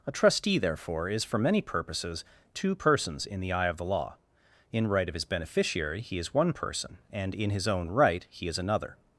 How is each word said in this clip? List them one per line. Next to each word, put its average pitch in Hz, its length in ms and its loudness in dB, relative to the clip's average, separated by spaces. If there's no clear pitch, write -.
A 143 40 -4
trustee, 196 460 4
therefore, 85 520 0
is 107 140 -2
for - 140 -2
many 170 240 4
purposes 82 600 -4
two 190 200 0
persons 107 520 2
in 98 140 -6
the 92 120 -2
eye 90 160 2
of 87 100 0
the 92 60 -4
law. 87 320 -2
In 113 160 2
right 98 200 4
of 82 60 -6
his 82 100 -4
beneficiary 85 760 -2
he 95 180 -6
is 85 160 -6
one 160 200 4
person, - 440 -8
and 95 220 -4
in 104 160 0
his 101 160 -2
own 87 240 0
right 95 400 2
he - 180 -8
is 82 100 -4
another. 92 400 -2